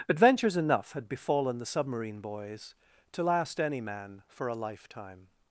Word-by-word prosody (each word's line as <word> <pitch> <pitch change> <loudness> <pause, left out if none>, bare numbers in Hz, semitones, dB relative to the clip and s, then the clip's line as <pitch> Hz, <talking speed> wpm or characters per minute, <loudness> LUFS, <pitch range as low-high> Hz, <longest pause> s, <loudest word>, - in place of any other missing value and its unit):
Adventures 225 +2 +7
enough 155 -1 +2
had 140 -7 -8
befallen 135 0 -1
the 120 - -9
submarine 115 -7 -4
boys 105 0 -10 0.4
to 175 - -3
last 175 -1 +1
any 150 -5 0
man 100 -2 -10
for 130 - -6
a 120 - -3
lifetime. 100 -4 -11
120 Hz, 155 wpm, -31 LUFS, 105-155 Hz, 0.4 s, Adventures